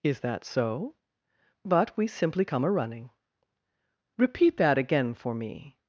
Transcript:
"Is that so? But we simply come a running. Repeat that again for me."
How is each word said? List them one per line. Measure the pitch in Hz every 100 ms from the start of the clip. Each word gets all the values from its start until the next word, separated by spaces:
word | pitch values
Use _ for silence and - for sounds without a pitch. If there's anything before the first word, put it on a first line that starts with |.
"Is | 147 135
that | 123 113
so? | - - 113 117 247 _ _ _ _ _ _ _
But | 190 175 220
we | - 220
simply | - 165 180
come | 190 131
a | 147
running. | 196 113 117 123 _ _ _ _ _ _ _ _ _ _ -
Repeat | 254 - 339 -
that | 156 135
again | 127 135 123
for | 117 123
me." | 117 110 73 143 _